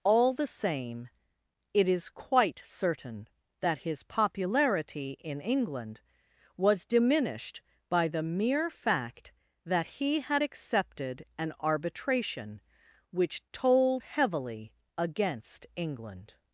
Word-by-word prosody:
All 235 +6 +6
the 295 +3 -1
same 125 - -4 0.7
it 200 -2 +6
is 180 -2 +2
quite 255 -5 +2
certain 125 - -3 0.3
that 170 -5 0
his 160 -3 -3
popularity 195 - +1
in 145 -3 -6
England 145 - -2 0.6
was 195 0 +4
diminished 245 +6 +2 0.3
by 170 -2 +3
the 160 0 -2
mere 240 - +1
fact 480 +8 -2 0.4
that 175 +6 -1
he 290 +3 +2
had 290 +1 +1
accepted 185 - -2
an 160 0 -3
arbitration 155 - -1 0.5
which 175 -2 0
told 260 0 +4
heavily 130 - -2 0.2
against 170 - -2
England. 115 - -8
180 Hz, 105 wpm, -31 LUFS, -, 0.7 s, All